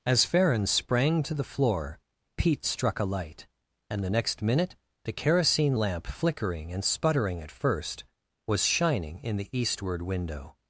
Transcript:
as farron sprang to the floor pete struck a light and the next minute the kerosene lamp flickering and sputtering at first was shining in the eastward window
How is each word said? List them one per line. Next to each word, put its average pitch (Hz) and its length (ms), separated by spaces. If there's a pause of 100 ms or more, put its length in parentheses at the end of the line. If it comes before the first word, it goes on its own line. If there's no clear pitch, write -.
as 123 220
farron 147 420
sprang 143 580
to 156 120
the 143 80
floor 92 560 (380)
pete - 280
struck - 360
a 104 40
light 92 440 (420)
and 104 100
the 95 100
next 110 300
minute 131 360 (260)
the - 80
kerosene 156 640
lamp 101 340
flickering 87 640
and 92 140
sputtering 110 560
at 76 100
first - 540 (420)
was 104 160
shining 92 600
in 107 160
the 98 160
eastward 95 480
window 85 540 (140)